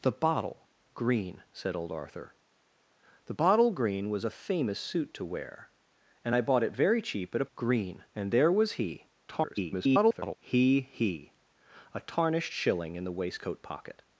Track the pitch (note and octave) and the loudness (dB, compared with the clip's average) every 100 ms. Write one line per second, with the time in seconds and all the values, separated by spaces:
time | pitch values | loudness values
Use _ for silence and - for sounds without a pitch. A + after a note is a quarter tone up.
0 | C3+ A#2+ D#3+ D3 G2 - _ _ _ - | 0 2 0 2 -4 -8 _ _ _ -2
1 | A#2+ A#2+ F#2 G2+ - - F#2+ F2 E2+ D#2+ | 2 2 0 -8 -18 -8 -4 -4 -4 -6
2 | C#2+ F2 - _ _ _ _ _ _ _ | -8 -12 -14 _ _ _ _ _ _ _
3 | _ _ - G#2 E3+ A3 A#3+ C3+ A2+ G2 | _ _ -12 2 4 6 4 4 0 0
4 | G2+ G#2 G#2+ - - F3+ A#2 G2+ - F3 | -2 -2 -2 -6 -4 0 0 -2 -4 -4
5 | D3 - F2 F2 C2 - - _ _ _ | -4 -8 -6 -6 -8 -14 -20 _ _ _
6 | _ _ A#2+ B2 A#2 B2+ A2 G2+ E3 A#3 | _ _ 0 0 2 2 2 2 2 2
7 | - G#2 F2+ D3+ C3+ - A#2+ B2 F#2 - | -2 -4 -2 -2 -4 -2 0 0 -2 -10
8 | - G#2+ G2+ A#2 D#3+ G3 A3 - F#2+ D2 | -12 -6 0 4 4 4 0 -2 -4 -6
9 | _ _ - - D#3 - F3 F#3+ C4+ - | _ _ -10 -2 -2 -2 -4 0 2 4
10 | A3 - F2 F#2 - B2 C3 C3+ C3 - | 4 2 -6 -8 -2 2 4 4 0 -2
11 | A2 D#2+ C#2+ _ _ _ _ - - - | -2 -2 -12 _ _ _ _ -20 -12 -12
12 | - - D#3+ D#3+ - - - F2+ E2 E2+ | -4 0 2 0 -4 0 0 0 -2 -6
13 | F#2 F2 F2+ - F#2+ D#2+ - D2 - - | -6 -4 -4 -4 -8 -8 -8 -12 -12 -18
14 | _ | _